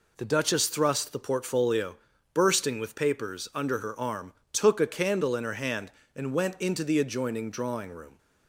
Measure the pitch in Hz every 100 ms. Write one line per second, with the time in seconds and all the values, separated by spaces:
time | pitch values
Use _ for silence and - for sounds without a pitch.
0 | _ - 113 151 156 151 - - 151 143
1 | - 123 - 131 - 127 123 113 95 90
2 | _ _ _ - 190 185 143 117 110 -
3 | 147 139 104 92 - 147 139 120 107 110
4 | 123 104 90 - _ - 208 208 156 -
5 | 185 202 139 120 117 107 135 113 98 _
6 | _ - 135 139 185 185 185 175 151 151
7 | 139 117 127 113 110 104 123 120 95 85
8 | 73 62 _ _